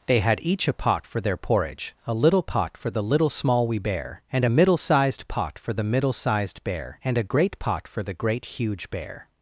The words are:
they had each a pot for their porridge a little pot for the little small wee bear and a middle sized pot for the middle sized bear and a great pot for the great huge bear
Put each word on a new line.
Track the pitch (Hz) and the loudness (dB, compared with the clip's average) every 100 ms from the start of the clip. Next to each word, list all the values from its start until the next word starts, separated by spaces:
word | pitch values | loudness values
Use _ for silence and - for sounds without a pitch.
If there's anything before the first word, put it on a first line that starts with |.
| - | 2
they | 123 | 2
had | 95 110 | 4 0
each | 165 190 - | 0 -2 -2
a | |
pot | - 123 90 | 0 0 0
for | - 117 | -2 -4
their | 104 90 | -2 -4
porridge | - 110 78 - - _ - | 0 0 0 -6 -12 _ -6
a | |
little | 113 147 185 | 2 4 4
pot | - 117 82 - | 0 -2 -2 -4
for | 120 | -4
the | 104 | -2
little | 104 151 156 | 0 2 2
small | - 139 123 117 | 2 2 2 0
wee | 110 | -2
bear | 101 90 65 - _ | -2 -4 -6 -12 _
and | 131 | 0
a | 123 | 2
middle | 123 185 175 | 6 6 4
sized | - 147 139 - - | 4 2 2 -2 -6
pot | - 80 - | -4 -4 -6
for | - | -6
the | 107 | -2
middle | 107 127 135 | 0 0 0
sized | - 127 107 101 - | 0 0 0 -2 -6
bear | - 87 64 - | -6 -6 -8 -6
and | 127 120 | -2 -2
a | |
great | 104 135 196 - | 0 2 2 0
pot | 123 87 - | -2 -2 -4
for | - | -6
the | 101 | -6
great | 90 110 117 | -2 -2 -2
huge | - - 110 98 - | -6 -4 -2 -2 -6
bear | 95 80 98 - _ | -8 -8 -12 -16 _